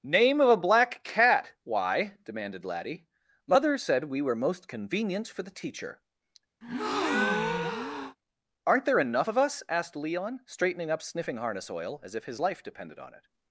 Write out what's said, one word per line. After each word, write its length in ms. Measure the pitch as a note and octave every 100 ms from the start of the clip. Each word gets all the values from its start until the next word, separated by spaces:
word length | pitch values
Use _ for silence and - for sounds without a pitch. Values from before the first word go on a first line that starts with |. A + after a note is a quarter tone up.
"Name 380 | C3+ F3 B3 D4
of 80 | C4
a 80 | A3
black 460 | F3 A3+ A#3+ -
cat, 500 | - G#3 A#3+ G3+ - _
why?" 540 | - G#2 F#2 A2+ G3+ -
demanded 420 | - A2 G2+ F#2+
Laddie. 420 | F2+ E2+ G2+ D#3 _ _ _ _
"Mother 320 | - B3 D4+
said 300 | C#4+ - C3
we 180 | D3+ C3+
were 140 | C#3 A2+
most 320 | C#3 F#3 -
convenient 580 | A2+ G2+ G3 A3 F#3 A3+
for 160 | -
the 80 | F#3+
teacher." 520 | - D3+ - - - _ _ _ _ _ _ A#3 B3+ G#4+ G4+ D#4 C4+ G3+ G3+ - - E3+ A3+ C4 C#4+ C4+ _ _ _ _ _ -
"Aren't 200 | A#3+ C#4
there 140 | A#3
enough 300 | C3 A#2 F3
of 100 | A3
us?" 260 | C#4 - -
asked 260 | E3+ E3
Leon, 460 | D3 D#3 E3+ G3+ C4 _
straightening 420 | - F3+ F3+ D#3+
up 120 | D#3+
sniffing 340 | - E3+ E3 A#2+
harness 320 | A#2 F#2+ -
oil 320 | F2 F2 C#3+
as 120 | F#2
if 100 | G#2+
his 160 | - A#2
life 240 | F3 E3+
depended 360 | - - E2+ -
on 140 | C2
it. 140 | G2+ _ _ _